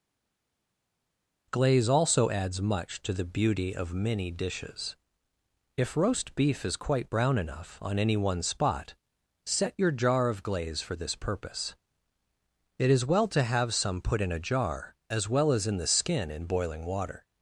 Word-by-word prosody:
Glaze 130 -1 +5
also 140 -5 +5
adds 95 -2 -3
much 100 -4 -2
to 105 - -2
the 95 -1 -3
beauty 95 0 0
of 90 -2 -6
many 100 -1 -2
dishes. 90 +1 -6 0.8
If 125 +3 -1
roast 215 +10 +1
beef 140 -1 +1
is - - -1
quite 140 -5 -2
brown 125 +4 +2
enough 80 -2 -7
on 100 +1 -3
any 110 +1 +3
one 100 -4 0
spot - - -1 0.5
set 200 - +1
your 180 -3 +3
jar 125 -1 +3
of 105 -5 -3
glaze 85 -6 -3
for - - -7
this - - -4
purpose - - -5 1.0
it 130 +1 +4
is 125 -2 +5
well 195 - +4
to 160 -8 +2
have 120 -2 +1
some 95 -4 +1
put 115 +1 -1
in 90 -3 -1
a 85 - -3
jar 80 +1 -2 0.2
as 110 -2 -1
well 145 +5 +4
as 110 -5 +1
in 105 -3 -1
the 80 - -5
skin - - +3
in 75 +3 -8
boiling 85 -3 -3
water. 95 0 -5
105 Hz, 165 wpm, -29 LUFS, 90-130 Hz, 1.0 s, Glaze